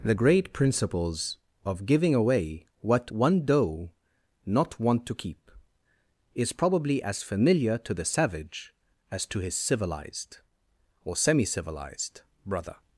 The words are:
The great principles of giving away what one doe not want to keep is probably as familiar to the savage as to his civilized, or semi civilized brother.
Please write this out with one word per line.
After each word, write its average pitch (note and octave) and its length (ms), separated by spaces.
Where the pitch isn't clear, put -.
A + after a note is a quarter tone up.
The A2 120
great D#3 360
principles F2+ 840
of G2 220
giving D#3 300
away G#2+ 500
what A#2+ 320
one C#3+ 360
doe F2 460
not B2 320
want A#2 280
to A2+ 80
keep - 360
is A#2+ 180
probably D#3 500
as G2+ 180
familiar A#2+ 580
to - 140
the E2+ 120
savage E2+ 680
as F#2 160
to G#2 140
his F2+ 160
civilized, F2 840
or F2 140
semi D3 280
civilized D#2 760
brother. E2+ 300